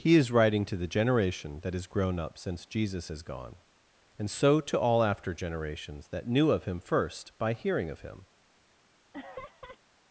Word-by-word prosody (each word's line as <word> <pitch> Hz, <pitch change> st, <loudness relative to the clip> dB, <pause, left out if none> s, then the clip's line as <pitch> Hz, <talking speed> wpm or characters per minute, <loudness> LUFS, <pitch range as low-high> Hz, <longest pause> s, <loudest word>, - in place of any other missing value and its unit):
He 165 Hz, +1 st, +7 dB
is 140 Hz, -7 st, +6 dB
writing 110 Hz, -3 st, +5 dB
to 100 Hz, 0 st, -5 dB
the 90 Hz, 0 st, -4 dB
generation 95 Hz, -7 st, +1 dB
that 90 Hz, +2 st, -5 dB
has 90 Hz, 0 st, -5 dB
grown 95 Hz, -1 st, -1 dB
up 80 Hz, -2 st, -6 dB
since 90 Hz, -2 st, -8 dB
Jesus 95 Hz, -4 st, -4 dB
has 80 Hz, -2 st, -10 dB
gone, 65 Hz, -6 st, -12 dB, 0.6 s
and 105 Hz, -1 st, -5 dB
so 145 Hz, +6 st, +5 dB
to 145 Hz, -, -1 dB
all 115 Hz, -1 st, +4 dB
after 100 Hz, -3 st, -1 dB
generations 80 Hz, -3 st, -8 dB
that -, -, -8 dB
knew 140 Hz, +6 st, +4 dB
of -, -, +1 dB
Him 90 Hz, -3 st, -5 dB
first -, -, -2 dB
by 110 Hz, 0 st, 0 dB
hearing 190 Hz, -, -2 dB
of -, -, -11 dB
Him. -, -, -16 dB
100 Hz, 170 wpm, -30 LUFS, 85-115 Hz, 0.6 s, He